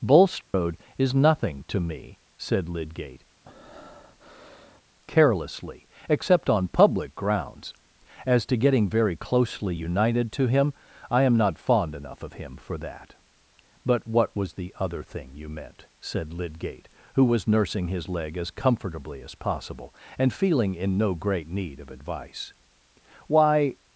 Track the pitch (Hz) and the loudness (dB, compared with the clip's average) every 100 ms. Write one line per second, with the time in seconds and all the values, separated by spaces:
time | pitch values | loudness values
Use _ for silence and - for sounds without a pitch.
0 | 110 151 190 - - 95 85 82 - - | 8 8 8 2 -2 0 0 -4 -16 -2
1 | 131 135 147 156 95 71 - 104 85 76 | 0 4 4 2 -4 -6 -6 -4 -4 -6
2 | 57 - _ _ - 107 85 85 80 82 | -12 -20 _ _ -2 -2 -2 -6 -8 -10
3 | 71 65 _ _ - - - - - - | -12 -14 _ _ -20 -20 -20 -20 -20 -20
4 | - _ - - - - - _ _ _ | -20 _ -20 -20 -20 -20 -20 _ _ _
5 | - 160 147 95 73 - 82 - _ - | 0 4 4 4 -4 -10 -12 -12 _ -20
6 | - 156 - 180 - 107 92 - 190 101 | -2 -2 4 2 4 0 2 4 4 4
7 | 73 - 101 104 67 55 - - _ _ | -6 -6 -2 -2 -4 -12 -18 -18 _ _
8 | _ - 131 123 - 117 135 135 101 110 | _ -10 0 0 2 2 4 4 2 2
9 | 110 85 - 123 127 - 101 85 82 90 | 0 -2 -2 0 0 -2 -4 -4 -2 0
10 | 113 120 117 - 131 131 147 - _ - | 2 0 -2 -2 2 2 2 -2 _ -20
11 | - 123 135 117 104 85 - 117 80 76 | -2 2 4 4 2 0 0 0 0 -6
12 | 69 - - - 73 67 - 82 73 - | -12 -12 -12 -10 -12 -12 -8 -8 -8 -12
13 | - - _ _ _ _ _ _ 127 120 | -20 -20 _ _ _ _ _ _ -2 -2
14 | - 113 107 101 98 - 92 - 92 82 | 2 0 2 0 -4 -4 -10 -6 -6 -6
15 | 76 85 65 71 76 78 69 - - _ | -10 -12 -12 -14 -10 -10 -12 -18 -20 _
16 | - 101 78 85 85 78 80 65 - _ | -8 -6 -6 -6 -8 -6 -8 -10 -20 _
17 | - - 127 120 - 110 95 101 90 90 | -4 2 4 4 2 2 2 -2 -2 -4
18 | 82 87 78 85 85 - 131 120 95 78 | -4 -4 -4 -6 -8 -2 0 0 -4 -8
19 | 71 69 64 - 104 - - 64 - - | -10 -12 -14 -8 -6 -4 -8 -14 -14 -18
20 | - - 131 - 196 147 101 87 98 95 | -18 -2 -2 2 2 2 2 0 0 2
21 | 107 87 98 92 78 98 90 67 69 65 | 0 0 -2 -2 -2 -6 -6 -10 -14 -14
22 | 73 78 - - - _ _ _ _ _ | -8 -8 -10 -14 -14 _ _ _ _ _
23 | _ - - 156 151 151 147 - _ | _ -20 2 4 6 4 2 -2 _